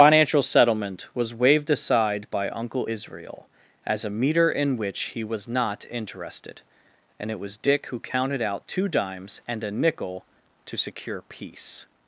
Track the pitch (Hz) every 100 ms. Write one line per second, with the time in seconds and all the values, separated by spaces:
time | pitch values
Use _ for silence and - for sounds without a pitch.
0 | 143 156 151 147 127 139 120 110 101 92
1 | - 127 113 117 123 151 147 139 - 120
2 | 107 104 104 104 98 107 117 131 113 110
3 | - 87 82 - - _ _ _ - 110
4 | 110 104 135 160 165 - 143 120 101 -
5 | - 117 110 110 120 123 113 101 - 120
6 | 107 95 85 - - - _ _ _ _
7 | _ _ 110 101 98 104 143 139 - 120
8 | - 127 135 139 110 101 - - 196 139
9 | 95 92 95 - - 113 107 107 160 -
10 | 95 92 _ _ _ _ - 104 - -
11 | - 98 _ - 92 76 - - - _